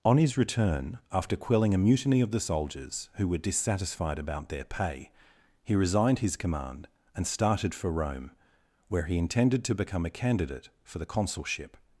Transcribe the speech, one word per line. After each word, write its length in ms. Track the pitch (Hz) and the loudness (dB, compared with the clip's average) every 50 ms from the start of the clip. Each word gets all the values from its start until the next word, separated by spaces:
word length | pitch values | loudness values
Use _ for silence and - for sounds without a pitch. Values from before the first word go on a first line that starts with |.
| _ | _
On 140 | 113 123 | 6 6
his 180 | 147 160 143 - | 6 4 4 4
return, 600 | 131 123 - - 117 110 95 78 69 67 78 117 123 _ _ | 2 0 2 2 2 2 2 2 0 -2 -6 -10 -12 _ _
after 240 | - 92 87 - 98 | -2 -2 0 -2 -4
quelling 400 | - - - 117 110 110 104 98 | -4 0 2 4 4 4 4 4
a 20 | |
mutiny 440 | 92 95 107 131 131 - 135 135 127 | 6 6 6 4 4 4 2 2 2
of 100 | 123 117 | 2 2
the 80 | 110 110 | 0 -4
soldiers, 680 | - - 85 78 78 69 - 69 65 62 - - - - _ | -2 0 -2 -2 -2 -4 -6 -10 -12 -10 -10 -12 -12 -12 _
who 120 | - 101 | -2 0
were 100 | 87 87 | 0 0
dissatisfied 800 | 80 - 101 - - - 120 101 92 95 - - - 87 78 71 | 0 -2 -2 -2 0 0 0 -2 -2 -2 -6 -4 -4 -4 -4 -2
about 320 | 71 76 76 73 76 71 - | -4 -4 -6 -6 -8 -6 -8
their 140 | 78 69 69 | -8 -10 -8
pay, 480 | - - - 98 85 71 67 - - _ _ - _ _ _ _ _ _ _ _ | -8 -4 -2 -2 -2 -4 -8 -14 -18 _ _ -20 _ _ _ _ _ _ _ _
he 120 | - 107 | 0 2
resigned 440 | 98 95 87 92 104 110 127 135 - | 4 4 4 4 4 4 4 2 2
his 160 | - 98 - | 0 -4 -4
command, 520 | - - 87 80 73 67 65 65 71 80 _ _ _ _ _ _ | -2 -2 -2 -2 -2 -6 -8 -12 -14 -16 _ _ _ _ _ _
and 120 | - 90 | -6 -4
started 480 | - - - 110 107 110 98 - 90 - | -4 -2 0 2 2 2 2 0 -4 -4
for 160 | - - 90 | -2 -4 -2
Rome, 400 | 80 80 78 73 69 65 65 - - _ _ _ _ _ _ _ _ _ _ | 0 0 -2 -2 -4 -8 -12 -14 -18 _ _ _ _ _ _ _ _ _ _
where 160 | _ 92 87 78 | _ -4 -2 0
he 160 | 80 90 85 | 0 0 0
intended 440 | 85 85 - 120 120 127 123 127 - | 0 0 2 4 4 4 4 2 0
to 100 | - 104 | -2 -2
become 280 | 95 95 - 98 87 85 | -2 -2 -2 -2 -2 -2
a 60 | 82 | -4
candidate 600 | - - 127 123 120 95 82 67 69 64 - - _ _ _ | -4 -4 -2 0 0 0 0 -4 -6 -12 -12 -18 _ _ _
for 140 | - - | -12 -10
the 80 | 82 82 | -10 -8
consulship. 720 | - - 110 104 - - - - - - - 69 - - - _ _ _ _ | -4 -2 -2 -2 -2 -4 -8 -6 -6 -8 -8 -10 -16 -18 -20 _ _ _ _